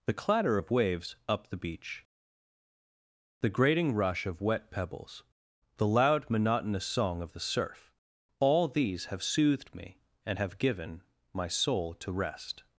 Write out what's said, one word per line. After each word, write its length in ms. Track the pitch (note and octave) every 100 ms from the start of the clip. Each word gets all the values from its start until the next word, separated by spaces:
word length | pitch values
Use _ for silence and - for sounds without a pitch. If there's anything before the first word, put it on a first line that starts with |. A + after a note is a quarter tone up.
| -
The 60 |
clatter 440 | G#2+ - A3 F#3
of 160 | G#2 -
waves 460 | B2 G2+ F2 - - -
up 200 | G#2+ -
the 80 | F#2
beach, 500 | E2+ D#2+ - - _ _ _ _ _ _ _ _ _ _ _ _ _ _
The 80 | A#2
grating 440 | G2 C3+ D#3+ E3
rush 340 | G#2+ F#2+ F2+ G2+
of 120 | E2+
wet 300 | G2+ A2 -
pebbles, 540 | - F2 - - - _ _ _ _ _ -
The 100 | G#2+
loud 420 | A2 C#3 D3+ -
monotonous 560 | A2 A2 A#2 G2+ G2
song 380 | - - G2+ F2
of 100 | E2+
the 80 | E2+
surf, 540 | - - E2+ - - _ _ _ _ _
All 280 | C3+ D#3+ E3+
these 380 | D3+ A#2 F2+ -
have 160 | F#2
soothed 520 | - - D3 C#3 -
me 260 | F2+ F2+ - _ _ -
And 120 | G2
have 220 | G2 -
given 440 | C3+ F#2 E2 E2 _ _ _
My 140 | F#2+ F2
soul 480 | - - A2+ E2
to 160 | F2 -
rest. 540 | F#2 E2+ - - - _